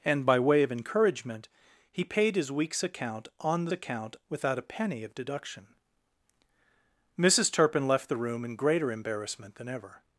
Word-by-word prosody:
And, 145 -2 +1
by 130 -1 +6
way 145 +3 +6
of 140 - 0
encouragement, 120 - 0 0.4
he 180 - -3
paid 215 +3 +2
his 145 -7 -1
week's 155 +5 -1
account 120 -10 -6
on 165 +2 0
the 170 - -5
account, 120 -10 -6
without 140 -4 -2
a 125 - -14
penny 195 - -5
of 110 - -12
deduction. 140 +2 -9 1.5
Missus 185 +5 +7
Turpin 150 -4 +3
left 135 0 +2
the - - -2
room 120 0 -4
in 120 -1 -8
greater 150 0 +2
embarrassment 105 -2 -7
than 120 - -13
ever. 120 -7 -11
135 Hz, 165 wpm, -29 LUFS, 120-160 Hz, 1.5 s, Missus